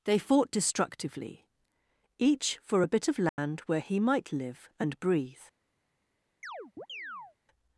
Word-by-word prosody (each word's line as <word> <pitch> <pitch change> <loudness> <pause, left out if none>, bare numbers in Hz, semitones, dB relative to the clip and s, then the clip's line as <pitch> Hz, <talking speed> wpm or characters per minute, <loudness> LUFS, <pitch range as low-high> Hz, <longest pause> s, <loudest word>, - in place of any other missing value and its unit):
They 210 0 +4
fought 275 +7 +4
destructively, 210 -4 -2 0.7
each 275 +2 +2
for 200 -4 +2
a 175 - +4
bit 225 +8 +1
of 295 - -1
land 155 -3 -1
where 160 -2 0
he 195 0 -2
might 260 0 +1
live 130 -3 -7
and 140 -3 -2
breathe. 145 -8 -1
185 Hz, 115 wpm, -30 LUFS, 150-230 Hz, 0.7 s, They